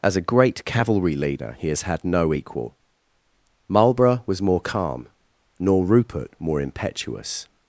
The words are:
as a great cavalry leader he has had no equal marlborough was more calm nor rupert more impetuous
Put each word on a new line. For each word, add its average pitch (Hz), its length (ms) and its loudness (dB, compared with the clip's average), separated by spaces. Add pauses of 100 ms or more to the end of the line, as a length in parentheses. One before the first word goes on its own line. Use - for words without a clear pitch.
as 98 120 2
a 92 60 2
great 123 440 2
cavalry 104 500 0
leader 69 440 -4
he 82 100 -4
has 76 140 -2
had 85 200 -4
no 87 300 2
equal 65 420 -6 (920)
marlborough 123 580 4
was 92 140 -4
more 92 200 2
calm 69 480 -6 (520)
nor 92 240 2
rupert 104 560 0
more 80 200 -2
impetuous - 920 -8 (180)